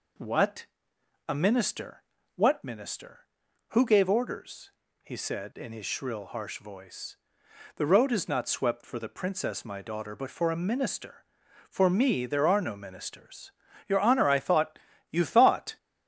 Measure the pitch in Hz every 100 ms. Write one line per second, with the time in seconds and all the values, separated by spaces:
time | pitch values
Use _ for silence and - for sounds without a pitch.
0 | _ _ 110 127 202 - - _ _ _
1 | _ _ - 143 180 247 - - - -
2 | _ _ _ - 262 302 135 107 101 -
3 | - - _ _ _ _ _ 233 254 208
4 | 185 220 220 104 - - - _ _ _
5 | _ 127 - 110 101 - 131 113 95 -
6 | 131 110 95 117 104 - 104 98 95 -
7 | - - _ _ _ - - - 147 196
8 | 262 220 - 135 - - 127 117 - 127
9 | 110 - 185 190 117 101 110 98 98 107
10 | 107 107 135 - 165 165 180 254 254 -
11 | - - _ _ _ - _ - 185 190
12 | 269 147 123 143 156 202 156 101 98 92
13 | - - - - - _ _ - _ 196
14 | 214 262 156 139 - 170 160 - _ _
15 | _ 160 165 233 254 104 - - _ _